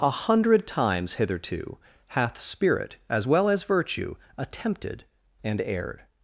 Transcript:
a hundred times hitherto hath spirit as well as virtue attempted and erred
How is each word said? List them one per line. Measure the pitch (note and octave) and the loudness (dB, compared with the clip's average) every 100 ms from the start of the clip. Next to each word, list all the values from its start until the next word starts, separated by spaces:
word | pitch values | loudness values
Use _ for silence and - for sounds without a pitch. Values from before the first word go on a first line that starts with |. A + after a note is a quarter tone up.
a | C#3+ | 0
hundred | C3 - A3+ A3+ A3 | 0 2 4 6 4
times | - - A2+ F2+ F2+ | 4 0 2 2 -2
hitherto | - G2+ F2+ - E2+ - - _ _ _ | 0 0 0 -4 -6 -6 -12 _ _ _
hath | C3+ A#2+ - | -2 -2 -4
spirit | - - F#3+ G2+ G2 - _ | -10 0 2 2 -2 -12 _
as | A2+ A#2 | -2 2
well | D#3+ G3+ | 2 4
as | G3+ | 0
virtue | - F#3 - - F2 - - - | 2 0 0 -4 -6 -8 -14 -10
attempted | C3+ - A3+ G3 - - - _ _ _ | -10 -6 -6 -4 -6 -10 -16 _ _ _
and | A2 G#2 | -4 -4
erred | - F#2 E2 - - _ | -2 -4 -6 -10 -20 _